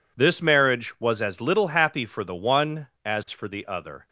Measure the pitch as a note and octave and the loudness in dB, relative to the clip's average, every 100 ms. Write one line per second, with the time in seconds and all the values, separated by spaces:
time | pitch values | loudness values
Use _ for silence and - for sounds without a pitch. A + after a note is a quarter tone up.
0 | _ - D3 E3+ D#3+ C#3+ C3+ A#2+ A#2 - | _ 2 2 4 4 6 6 2 -4 -4
1 | A#2 A2 G#2 F#2 A#2+ A3 F#3+ D#3+ D#3 D3+ | -2 0 -4 -4 -2 0 2 2 2 0
2 | A2 - F#2+ F2 G#2+ C#3 D3+ D#3 C#3+ _ | -6 -8 -8 -4 0 2 0 -6 -12 _
3 | G#2+ G#2+ - - G#2 G2+ G2+ F2+ D#2 C#2 | -6 -6 -6 -12 -10 -10 -8 -10 -10 -18
4 | _ | _